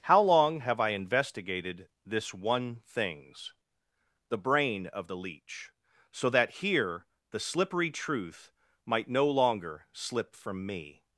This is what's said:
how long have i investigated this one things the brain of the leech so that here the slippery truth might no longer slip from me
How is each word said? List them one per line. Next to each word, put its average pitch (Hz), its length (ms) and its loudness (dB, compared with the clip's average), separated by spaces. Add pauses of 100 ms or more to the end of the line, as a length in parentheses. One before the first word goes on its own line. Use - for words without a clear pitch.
how 185 140 8
long 160 420 6
have 117 180 0
i 110 100 4
investigated 95 960 -2 (160)
this 104 300 -4
one 117 520 -4
things 76 680 -6 (760)
the 117 80 -2
brain 113 500 0
of 95 220 -10
the 92 100 -8
leech - 540 -12 (400)
so - 180 -2
that 120 220 4
here 120 540 -2 (260)
the 107 80 -6
slippery 175 520 -2
truth 101 640 -6 (320)
might 113 240 0
no 135 200 4
longer 110 640 0
slip - 440 -4
from 95 300 -8
me 80 380 -10 (160)